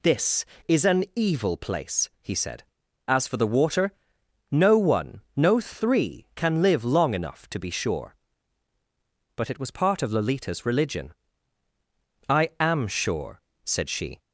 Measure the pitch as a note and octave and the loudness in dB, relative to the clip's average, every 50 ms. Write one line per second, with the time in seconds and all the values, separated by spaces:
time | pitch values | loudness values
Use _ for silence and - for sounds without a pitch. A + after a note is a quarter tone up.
0 | - F3 C#3 - - - - - - _ - - _ - E3 D3+ C#3+ G3 F#3 F#3 | 4 2 2 2 0 -2 -2 -4 -4 _ -16 -14 _ 0 2 2 4 4 2 2
1 | F#3 - _ A#3 A3 G3+ E3 A#2+ - F#2+ E2+ - - - F#2+ D#2 C2+ - - - | 0 -2 _ -2 0 0 0 0 0 -2 -2 -2 -4 -6 -6 -6 -6 -4 -4 -4
2 | - - _ _ _ - G2 - - - A#1+ - - _ _ _ _ _ _ _ | -4 -4 _ _ _ -6 -4 -4 -4 -6 -8 -12 -16 _ _ _ _ _ _ _
3 | _ - C3 C3 - - - G#2+ A2+ G#2 A2+ B2+ D3+ D#3 - F#3 F#3 G3 _ _ | _ 0 0 0 0 -2 0 0 0 2 4 2 2 2 2 0 -2 -2 _ _
4 | _ _ _ _ _ _ _ _ _ _ C#3 D3 F3+ G#3 A3 A3 G3+ E3 A#2 F2 | _ _ _ _ _ _ _ _ _ _ 2 4 6 6 6 6 6 4 2 2
5 | D2+ B1 - G2 _ _ _ C3 D3+ F3+ A3 B3 - - - - - A3+ C4+ A3+ | 0 -6 -14 -18 _ _ _ 2 4 4 4 2 0 -6 -6 -4 0 2 2 2
6 | C3+ E2 - - - _ _ - E3+ E3 D#3+ D#3+ F3 G3 F3 B2 A2 A#2+ C3+ E3+ | 0 -2 -6 -12 -20 _ _ -4 -2 0 2 4 4 4 2 2 0 2 2 2
7 | E3+ C3+ G#2+ F2+ E2+ D2 - - - _ - G2 F2+ F2+ - - - A#2+ F#2 D2 | 2 2 0 -2 -4 -6 -8 -14 -18 _ -8 -6 -6 -6 -6 -4 -2 -2 -2 -2
8 | B1 - _ _ _ _ _ _ _ _ _ _ _ _ _ _ _ _ _ _ | -4 -10 _ _ _ _ _ _ _ _ _ _ _ _ _ _ _ _ _ _
9 | _ _ _ _ _ _ _ - A2+ - C3 - C3+ - - - F#3+ F#3+ G3 - | _ _ _ _ _ _ _ -6 -6 -6 -4 -6 -8 -10 -4 0 0 0 0 0
10 | C#3+ G#2+ G#2+ A2 G#2 A2+ C#3 C3+ - - F2 - - A#2+ A#2+ C3+ D#3 C#3+ - F2 | -2 0 0 0 0 0 -2 -2 -4 -8 -8 -4 -2 -2 0 0 0 -2 -4 -8
11 | C2+ C#2+ - _ _ _ _ _ _ _ _ _ _ _ _ _ _ _ _ _ | -8 -10 -16 _ _ _ _ _ _ _ _ _ _ _ _ _ _ _ _ _
12 | _ _ _ _ _ - C#3 D3+ D#3+ D#3+ _ _ D#3 D#3+ E3+ D3+ A#2+ G2 - - | _ _ _ _ _ 0 0 0 0 0 _ _ -2 0 0 -2 -2 -4 -4 -4
13 | - G#2+ E2+ D2+ C#2 - - _ _ _ _ _ _ - - - D2+ - - - | -2 -2 -2 -4 -6 -10 -14 _ _ _ _ _ _ -6 -4 -4 -4 -4 -6 -8
14 | F2+ C#2 B1+ _ _ _ | -8 -8 -10 _ _ _